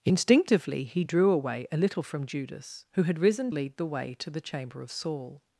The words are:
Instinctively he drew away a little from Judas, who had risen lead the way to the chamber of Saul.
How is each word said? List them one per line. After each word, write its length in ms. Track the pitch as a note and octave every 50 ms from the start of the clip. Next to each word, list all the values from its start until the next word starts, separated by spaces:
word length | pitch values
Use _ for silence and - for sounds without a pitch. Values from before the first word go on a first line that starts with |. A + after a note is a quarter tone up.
| _
Instinctively 800 | - F#3 - - - A#3+ D4 F#4 - A3+ E3+ - - C#3+ C#3 C3
he 180 | A#2 - F3+
drew 280 | F3 C3+ E3 E3+ F#3 G3
away 380 | F#3 D3+ C3+ B2+ A#2 A#2+ B2+ - D#3
a 40 |
little 260 | D3+ F3+ G3 - F3 -
from 220 | - - D3 C#3
Judas, 600 | B2+ - C#3+ C3+ B2+ - - - - - - _ _ _
who 100 | F#3+ F3
had 160 | E3+ F3 D#3
risen 320 | E3+ G#3 G#3+ A3+ C4 B3
lead 240 | F#3 D3 C#3 C#3 -
the 100 | - E3+
way 300 | D#3+ D3+ C3 B2+ B2+ B2+
to 160 | _ - E3+
the 80 | D3 D#3+
chamber 420 | - - - C#3+ C3 B2 - C3
of 80 | B2+ B2
Saul. 540 | - - - E3+ D#3 C#3 B2+ B2+ C#3 C#3+ _ _ _